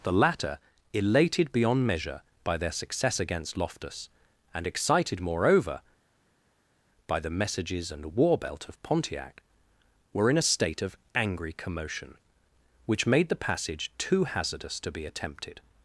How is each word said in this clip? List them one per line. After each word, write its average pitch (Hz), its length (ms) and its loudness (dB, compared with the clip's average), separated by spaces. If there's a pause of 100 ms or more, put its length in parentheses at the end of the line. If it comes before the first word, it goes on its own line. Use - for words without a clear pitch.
The 92 100 2
latter, 98 440 2 (360)
elated 135 580 4
beyond 123 340 4
measure 73 380 -2 (200)
by 85 140 0
their 82 140 0
success - 480 -2
against 85 360 -4
Loftus, - 540 -6 (420)
and 82 140 -6
excited, 139 560 0
moreover, 87 600 2 (1200)
by 80 140 0
the 80 100 -4
messages 87 640 -2
and 78 240 -10
war 156 220 4
belt - 320 -8
of - 120 -20
Pontiac, 71 600 -4 (680)
were 104 160 6
in 151 80 4
a - 140 2
state - 300 0
of 95 140 -4 (180)
angry 90 380 -2
commotion, 78 640 -8 (680)
which 110 200 2
made 147 220 6
the - 80 0
passage - 640 -6
too 190 260 2
hazardous - 560 -4
to 85 120 -6
be 78 120 -8
attempted. 78 560 -10 (240)